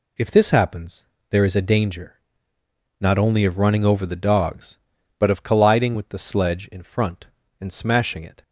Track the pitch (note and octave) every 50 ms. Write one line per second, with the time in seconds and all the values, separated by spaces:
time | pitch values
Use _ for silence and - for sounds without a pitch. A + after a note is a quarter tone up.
0 | _ _ _ - A2+ - - G#3 G#3+ - D#3+ A#2+ F#2+ - - F2 E2+ E2+ - -
1 | _ _ _ _ _ _ - G2+ G2+ F#2+ F2+ G2+ F#2+ F#2+ G#2+ G#2+ G#2+ G2+ E2+ E2
2 | E2+ - _ _ _ _ _ _ _ _ _ _ _ _ _ _ _ _ _ _
3 | F#2+ F#2 G2 G2 G#2 A2+ A2 G#2+ G2+ F#2+ F2 F#2+ G2+ G#2 G#2 G#2+ G#2 G#2 G#2 G2
4 | G2 E2+ F2+ F2 F2+ G2+ G#2 G2+ F2 D#2 D2+ - - - - _ _ _ _ _
5 | _ _ _ _ G#2+ G2 G2 - _ - A2+ G#2+ G#2 G#2 A2 A#2+ B2 A#2+ A#2+ A2
6 | G2+ _ - F#2+ - - - G2+ F#2 F2 F2 F2+ G2+ - - F#2 F2+ _ _ -
7 | A2+ F#2 F2 _ - _ _ _ _ _ _ _ G2 F#2+ - - - A2 A#2 A#2+
8 | A#2 - - E2+ D#2+ - _ _ _ _